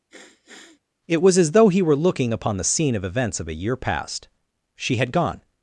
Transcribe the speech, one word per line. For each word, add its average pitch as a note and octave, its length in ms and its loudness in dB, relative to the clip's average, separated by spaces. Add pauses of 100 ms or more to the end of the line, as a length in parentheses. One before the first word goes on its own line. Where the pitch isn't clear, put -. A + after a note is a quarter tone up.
(1040)
It E3 160 0
was F#3 160 6
as D#3+ 140 4
though A3 160 6
he F#3 140 2
were D#3 140 2
looking C#3+ 360 0
upon A2 240 -4
the F2+ 80 -4
scene C#3 320 -2
of F#2 80 -4
events G2+ 340 -4
of D#2+ 100 -8
a D#2+ 60 -8
year G2 220 -6
past. - 520 -8 (480)
She - 200 -4
had B2 160 -2
gone. C#3+ 300 -4 (200)